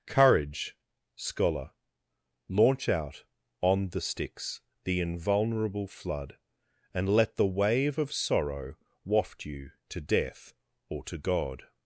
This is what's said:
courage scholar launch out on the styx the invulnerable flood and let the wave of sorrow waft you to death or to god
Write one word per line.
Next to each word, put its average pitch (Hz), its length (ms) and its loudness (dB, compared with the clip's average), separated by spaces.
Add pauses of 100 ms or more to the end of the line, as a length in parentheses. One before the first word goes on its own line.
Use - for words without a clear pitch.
courage 92 720 4 (380)
scholar 80 560 -2 (800)
launch 113 400 2
out 78 360 -4 (360)
on 95 280 2
the 90 120 -4
styx - 600 -8 (220)
the 90 160 0
invulnerable 101 880 -2
flood 73 500 -8 (560)
and 92 140 0
let 107 280 4
the 104 120 4
wave 113 500 0
of 147 140 -2
sorrow 71 640 -2 (300)
waft 101 400 0
you 71 260 -10 (180)
to 85 120 -6
death 76 520 -2 (360)
or 73 160 -6
to 85 120 -8
god 73 500 -2 (180)